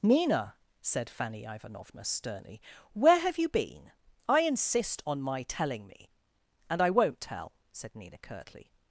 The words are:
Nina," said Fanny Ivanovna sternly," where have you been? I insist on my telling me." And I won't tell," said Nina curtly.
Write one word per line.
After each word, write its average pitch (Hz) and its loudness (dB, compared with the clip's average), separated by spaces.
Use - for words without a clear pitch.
Nina," 226 4
said - -4
Fanny 110 -6
Ivanovna 110 -12
sternly," - -8
where 320 6
have 349 -2
you 330 0
been? 76 -4
I 294 4
insist - -2
on 143 -2
my 135 -4
telling 123 -4
me." - -20
And 170 0
I 180 6
won't 185 4
tell," 87 -10
said - -14
Nina 92 -16
curtly. - -14